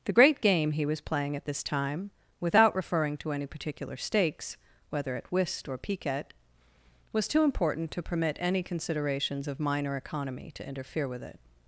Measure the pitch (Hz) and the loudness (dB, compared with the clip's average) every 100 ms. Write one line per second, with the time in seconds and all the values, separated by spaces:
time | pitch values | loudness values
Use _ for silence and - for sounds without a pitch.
0 | - 185 285 294 208 175 151 151 147 151 | 4 6 6 6 4 4 2 0 0 -2
1 | - 147 143 143 - 143 - 143 139 147 | -2 -2 -2 -4 -4 -6 -2 -2 0 -4
2 | 202 _ _ _ 175 208 226 190 - 170 | -8 _ _ _ 4 6 6 4 0 0
3 | 151 147 156 143 143 143 156 - 135 127 | 0 -2 -4 -4 -4 -6 -8 -6 -8 -8
4 | - 214 165 - - - _ _ _ 151 | -2 2 2 -2 -12 -14 _ _ _ -4
5 | 139 127 - 185 180 - - 127 - 196 | -2 -6 -2 0 0 -4 -8 -8 -6 -4
6 | 151 135 - - _ _ _ _ _ _ | -2 -4 -6 -18 _ _ _ _ _ _
7 | _ 214 - 311 311 - 160 151 165 - | _ -2 2 4 4 4 0 0 -4 -4
8 | - 165 165 - 180 190 180 170 - 151 | -2 0 0 0 0 0 0 -4 -2 -2
9 | 147 139 - 139 143 139 147 143 143 139 | 0 -2 -2 -4 -4 -2 0 0 0 -4
10 | - 151 139 127 - - 143 135 131 160 | -4 -4 -4 -6 -10 -10 -8 -8 -4 -2
11 | 135 123 123 - - _ | -2 -4 -10 -14 -20 _